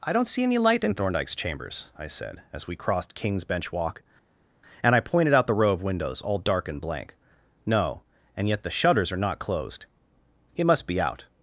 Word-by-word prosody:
"I - - -1
don't 235 +2 +3
see 250 - +1
any 250 -1 +3
light 230 0 +4
in 105 - +1
Thorndyke's 90 -8 -1
chambers," - - -5
I - - -9
said, - - -4
as - - -8
we 90 - -6
crossed 90 -3 -3
King's 100 -5 -3
Bench 90 0 -4
Walk; 85 -1 -4 0.8
and 120 0 +6
I 120 - +8
pointed 165 +1 +2
out 130 -3 +6
the 115 - +3
row 105 -1 +4
of 95 -2 -2
windows 95 -2 -3
all 105 -1 -1
dark 95 -3 0
and 75 -2 -7
blank. - - -7 0.5
"No: - - +1 0.3
and 100 +1 -2
yet 105 -1 -1
the - - -5
shutters 175 - +4
are 90 - -4
not 95 -4 -2
closed. - - -5 0.7
It 170 - 0
must 165 -5 +5
be 90 +1 -2
out." 70 -8 -2
100 Hz, 210 wpm, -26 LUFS, 90-150 Hz, 0.8 s, I